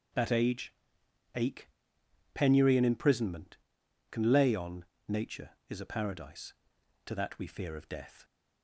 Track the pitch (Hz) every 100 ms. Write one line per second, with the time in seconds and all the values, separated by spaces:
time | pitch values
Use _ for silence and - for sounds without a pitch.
0 | _ - 117 117 120 123 - _ _ _
1 | _ _ _ 120 123 - - _ _ _
2 | _ _ _ - 139 135 135 127 123 117
3 | 151 120 107 85 87 - _ _ _ _
4 | _ 117 110 139 135 101 87 90 - _
5 | - 104 - - - _ _ 98 95 113
6 | 107 92 71 - - _ _ _ _ _
7 | - 98 98 - 92 - 90 78 - 76
8 | - - - _ _ _